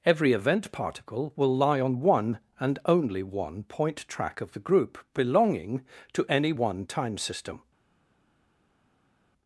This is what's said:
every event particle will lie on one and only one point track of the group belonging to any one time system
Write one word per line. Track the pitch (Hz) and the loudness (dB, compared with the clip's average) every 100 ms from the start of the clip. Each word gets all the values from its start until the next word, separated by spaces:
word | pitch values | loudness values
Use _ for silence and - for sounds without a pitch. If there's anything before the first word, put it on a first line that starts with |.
every | 165 160 147 | 2 4 4
event | 113 110 196 - | 4 2 0 -2
particle | - 92 - - 113 151 - | -6 -6 -8 -8 -6 -6 0
will | 135 | 0
lie | 131 143 139 | 4 2 4
on | 131 123 | 2 2
one | 165 143 110 110 _ - | 4 4 2 -4 _ -4
and | 135 135 - | -2 0 2
only | 175 135 95 | 2 2 -4
one | 95 98 80 92 | -4 -4 -6 -8
point | 104 - 156 151 - | -12 -2 -2 -2 -12
track | - 90 - | -6 -6 -6
of | 104 | -10
the | 104 | -10
group | - 185 113 - _ | 2 2 2 -8 _
belonging | - 123 165 226 117 90 131 - - - | -2 2 4 2 0 -4 -8 -10 -20 -6
to | - - | -4 0
any | 143 151 | 2 2
one | 156 113 92 | 0 -2 -2
time | 98 - 123 98 | -6 -4 -4 -6
system | - 113 - - _ _ _ _ _ _ _ _ _ _ _ _ _ _ _ _ _ _ | -8 -8 -10 -14 _ _ _ _ _ _ _ _ _ _ _ _ _ _ _ _ _ _